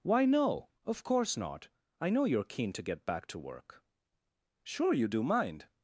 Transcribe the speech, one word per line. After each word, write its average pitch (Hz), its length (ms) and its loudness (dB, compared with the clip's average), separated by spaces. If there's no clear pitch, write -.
"Why, 240 220 4
no. 262 440 2
Of 220 180 -4
course 247 340 0
not. 78 320 -6
I 170 100 -2
know 262 140 2
you're 123 200 2
keen 110 300 -4
to - 80 -8
get 85 240 -6
back 85 220 -4
to - 100 -10
work." 67 460 -14
"Sure 339 320 0
you 117 140 2
do 107 140 0
mind?" 131 440 -2